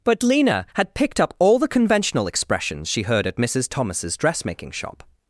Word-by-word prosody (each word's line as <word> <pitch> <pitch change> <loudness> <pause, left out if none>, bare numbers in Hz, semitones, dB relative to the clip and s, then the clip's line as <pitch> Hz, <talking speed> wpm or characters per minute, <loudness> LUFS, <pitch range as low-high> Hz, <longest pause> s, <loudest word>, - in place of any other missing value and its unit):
But 235 -2 +1
Lena 260 +1 +3
had 195 -1 -1
picked 285 +2 0
up - - 0
all 200 +7 +6
the 315 0 -1
conventional 225 -5 +2
expressions 75 +2 -3
she 115 - -1
heard 110 -4 0
at 95 - -5
Missus 120 +1 0
Thomas's 90 -9 -4
dressmaking - - -3
shop. - - -10
190 Hz, 180 wpm, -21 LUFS, -, -, all